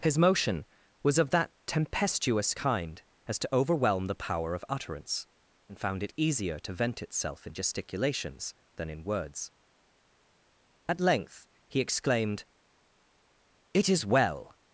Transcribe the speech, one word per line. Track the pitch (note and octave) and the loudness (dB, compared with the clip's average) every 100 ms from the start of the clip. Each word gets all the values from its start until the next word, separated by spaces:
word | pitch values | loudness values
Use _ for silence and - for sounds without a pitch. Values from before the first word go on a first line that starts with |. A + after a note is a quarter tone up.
His | D#3+ C#3+ | 2 6
motion | F3 F#3 - E2+ - _ _ _ | 6 4 0 -2 -6 _ _ _
was | C#3+ C#3+ | 2 4
of | D3 | 2
that | F3 - _ - | 2 0 _ -4
tempestuous | D#3 D#3 - G3+ - - G#2+ G2+ | -2 -2 0 0 0 2 2 0
kind | - C#3 A2 E2 E2 _ _ - | 0 0 0 -2 -10 _ _ -8
as | A2 | -6
to | - | 0
overwhelm | B2+ C3+ E3 A#2+ F#2+ F#2+ | 2 4 4 4 2 0
the | G2 | -4
power | - F2 E2 | -2 -2 0
of | F2 - | -4 -4
utterance, | C3+ - D2 - - - _ _ _ _ | -6 -6 -10 -6 -8 -8 _ _ _ _
and | G2+ | -6
found | G2+ F#2+ | -4 -2
it | G2+ - | -4 0
easier | D#3 C3+ F#2 D2+ | 0 0 -2 -4
to | - | -8
vent | F2+ A#2+ - | -2 -2 -2
itself | - - D#2+ C#2+ E2 | -8 -6 -6 -8 -12
in | |
gesticulations | E2 - - - F#2+ C3+ C3+ D#2 C2+ - - _ - | -6 -4 -4 -6 -2 -2 -2 -8 -10 -12 -14 _ -10
than | D#2+ | -8
in | D#2 | -6
words. | E2+ G#2 D2+ C#2+ - _ _ _ _ _ _ _ _ _ _ _ _ _ - | -4 -4 -6 -10 -14 _ _ _ _ _ _ _ _ _ _ _ _ _ -6
At | F3 | 0
length | F3+ C3 - - _ _ _ | 2 2 -2 -16 _ _ _
he | C3+ | -2
exclaimed, | A#2+ - - A#2+ G#2+ G#2 - _ _ _ _ _ _ _ _ _ _ _ _ | 0 -2 2 2 2 -2 -8 _ _ _ _ _ _ _ _ _ _ _ _
"'It | - - | 2 4
is | F3+ G2 | 2 4
well. | B2+ G#2+ C#2+ - - _ | 4 4 0 -10 -20 _